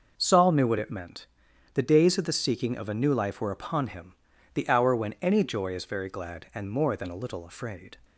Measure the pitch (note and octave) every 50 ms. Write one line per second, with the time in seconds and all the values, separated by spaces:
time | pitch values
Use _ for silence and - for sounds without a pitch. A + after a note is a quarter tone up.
0 | _ _ _ _ - - F#3+ F3+ F3+ F#3 E3 C#3+ C3 A#2 A2+ G2 - - A2 F#2+
1 | F2+ F#2+ G#2+ - - _ _ _ _ _ _ _ _ _ _ - B2 A#2 D#3 D3+
2 | E3 F3+ F3 - D#3 E3 D3+ - - C3+ A#2 - - A#2 B2 A#2 G2+ G#2 G#2+ A2
3 | C3 D3 C#3 A#2 G2+ G2+ F#2+ - A#2 G2+ F#2+ - - - E3+ D3+ C3+ G#2+ - F#2
4 | F2+ F#2 _ _ _ _ _ _ _ _ _ D3 C#3 - C3 B2 B2 B2+ B2+ A2+
5 | A2 G#2 - _ - F3+ G3+ G#3+ F#3+ - - G#2 F#2+ F#2 F#2 F2+ - - A2 G2
6 | F#2+ F#2+ - G2+ F2 E2+ E2+ E2 - - - A2 G2+ G2 G#2+ C3+ D#3 C#3 G#2+ F#2
7 | G2 F2+ F2 F#2 A#2+ B2 - F2+ E2+ E2+ - - B2+ A2+ G2+ E2 F2+ - - -
8 | - _ _